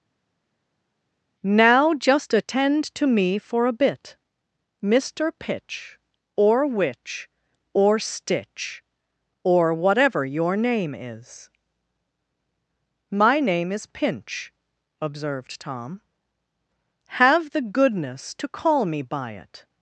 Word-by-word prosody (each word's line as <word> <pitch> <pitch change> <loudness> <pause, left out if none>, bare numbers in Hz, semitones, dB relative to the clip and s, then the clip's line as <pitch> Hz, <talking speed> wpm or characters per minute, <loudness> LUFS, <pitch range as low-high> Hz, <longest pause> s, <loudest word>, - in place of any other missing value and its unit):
Now 235 +10 +6
just 270 -2 +1
attend 275 +8 +1
to 290 - 0
me 200 -6 +2
for 235 +3 -1
a - - +1
bit, 270 +3 -2 0.7
Mister 260 +9 0
Pitch, - - -10 0.4
or 225 +7 +4
Witch, 220 -10 -4 0.4
or 205 +2 +4
Stitch, - - -6 0.6
or 175 -3 +3
whatever 195 - +2
your 165 +7 -2
name 215 - -1
is.' 120 -1 -15 1.6
'My 220 +8 +4
name 180 - -1
is 210 +1 -6
Pinch,' 485 +11 -6 0.5
observed 145 -4 -7
Tom. 140 - -11 1.0
'Have 290 +4 +4
the 310 - -2
goodness 195 - -1
to 290 - -8
call 300 -6 +1
me 155 -6 -4
by 130 -4 -8
it. 100 - -20
210 Hz, 100 wpm, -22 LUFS, 165-270 Hz, 1.6 s, Now